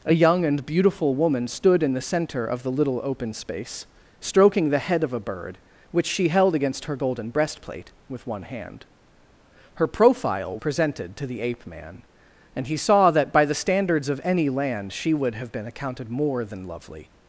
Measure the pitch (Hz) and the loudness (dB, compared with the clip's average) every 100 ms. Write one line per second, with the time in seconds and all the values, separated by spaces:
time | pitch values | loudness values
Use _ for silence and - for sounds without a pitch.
0 | - 165 160 180 160 143 135 165 190 - | 2 6 6 6 2 0 0 2 2 2
1 | 151 131 165 131 120 - 196 180 151 127 | 0 2 2 2 -2 2 4 4 2 0
2 | - 175 165 135 113 123 131 131 143 123 | -2 -4 -2 -4 -4 -4 -2 0 0 0
3 | 139 135 117 107 - 85 117 - - _ | -4 -4 -6 -8 -8 -8 -8 -12 -14 _
4 | _ _ - 190 196 202 156 139 - 170 | _ _ 0 6 6 6 2 0 0 0
5 | 151 123 107 92 92 92 _ _ _ 170 | 0 -2 -6 -8 -10 -14 _ _ _ -2
6 | 165 - 170 185 190 160 139 131 - 135 | -2 0 2 4 4 4 0 -2 -6 -2
7 | 135 120 110 151 151 - - - - _ | -2 -2 -2 0 -2 -4 -12 -12 -14 _
8 | _ 127 - 104 85 123 90 - - _ | _ -12 -8 -8 -8 -12 -12 -14 -20 _
9 | _ _ _ _ _ _ - - 160 - | _ _ _ _ _ _ -20 -2 -2 6
10 | 226 - 127 98 90 107 156 139 156 - | 6 6 -2 -2 -4 -4 -4 0 -2 -2
11 | 90 98 135 120 120 120 - 80 78 101 | -10 -8 -8 -4 -4 -4 -10 -14 -14 -18
12 | _ _ _ _ _ - 131 156 - 202 | _ _ _ _ _ -8 -4 -4 4 6
13 | 185 156 139 151 147 147 - 190 190 160 | 6 4 4 4 4 0 0 0 2 0
14 | 135 139 180 185 143 131 139 110 101 - | 0 -4 0 0 0 0 -2 -4 -6 -6
15 | 160 156 127 107 123 120 107 - 139 123 | -2 0 0 -4 -8 -8 -10 -8 -8 -8
16 | 113 120 151 127 107 101 92 80 - 80 | -8 -2 -2 -2 -4 -8 -10 -12 -14 -16
17 | 76 _ | -16 _